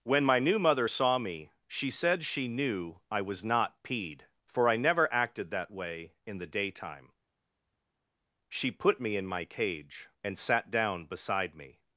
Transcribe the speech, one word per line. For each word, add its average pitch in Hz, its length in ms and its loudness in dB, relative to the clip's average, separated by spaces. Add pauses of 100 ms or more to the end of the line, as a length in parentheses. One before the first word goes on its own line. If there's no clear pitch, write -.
When 139 220 4
my 131 140 6
new 160 180 4
mother 143 320 4
saw 127 300 4
me 85 340 -6 (160)
she 135 240 -4
said 170 320 0
she 135 240 -4
knew 113 540 -4 (100)
I 107 80 0
was 98 240 -4
not 113 400 0
peed, 92 380 -8 (240)
for 120 240 2
I 113 80 4
never 160 340 2
acted 113 400 -2
that 92 200 -4
way 85 420 -8 (120)
in 101 120 -8
the 87 100 -8
daytime. 80 640 -8 (1400)
She - 220 -2
put - 280 2
me 110 160 -2
in 95 120 -2
my 90 180 -4
cage, 82 640 -6 (140)
and 98 160 -4
sat 117 320 0
down 104 340 0
beside 92 480 -4
me. 71 280 -18 (160)